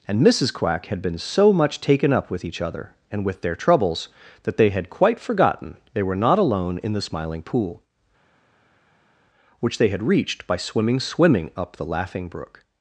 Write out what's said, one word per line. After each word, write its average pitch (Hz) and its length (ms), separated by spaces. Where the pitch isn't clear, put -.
and 104 140
Missus 180 300
Quack 85 360
had 92 140
been 87 160
so 202 360
much 151 280
taken 143 300
up 120 180
with 92 160
each 85 160
other - 320
and 104 140
with 95 160
their 85 140
troubles 104 540
that - 140
they 107 120
had 170 200
quite 226 300
forgotten 135 580
they 104 100
were 92 120
not 127 240
alone 92 420
in 107 120
the 101 80
Smiling 80 420
Pool, 98 400
which - 180
they 110 120
had 95 120
reached 139 460
by 90 80
swimming 117 440
swimming 127 560
up - 220
the 82 100
Laughing 90 420
Brook. - 360